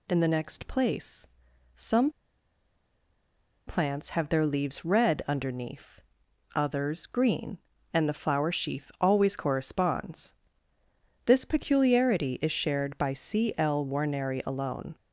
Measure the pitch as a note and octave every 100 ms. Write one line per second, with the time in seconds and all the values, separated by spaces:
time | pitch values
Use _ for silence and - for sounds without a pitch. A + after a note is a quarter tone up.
0 | - F3 E3 D#3+ D#3 - - - B3 C#3+
1 | - - - _ _ _ _ - - A3+
2 | C#4 - _ _ _ _ _ _ _ _
3 | _ _ _ _ _ _ - - D3 C#3+
4 | - - D3+ D#3+ D#3 C#3 C#3+ - E3 G#3
5 | A#3 D3+ - C#3+ C3+ B2 B2 C#3+ - -
6 | _ _ _ _ _ - D3 C#3 C#3+ D#3+
7 | - - B3+ E3 - - _ _ _ E3
8 | D3+ D3 - C#3+ D3+ - - C#3 - -
9 | F#3 G3+ G3+ - D3+ C3+ - - F3+ -
10 | - D#3 - _ _ _ _ _ _ _
11 | _ _ - C4 - D4+ - C#4 C4 B3
12 | C4 F#3+ C3+ B2+ D#3+ - - C#3+ C#3 -
13 | C#3 C#3 - G#3 A3+ - D#3 D3 C#3 C#3
14 | D3 C#3+ C3+ C3 - C3+ C3+ B2 - D#3+
15 | _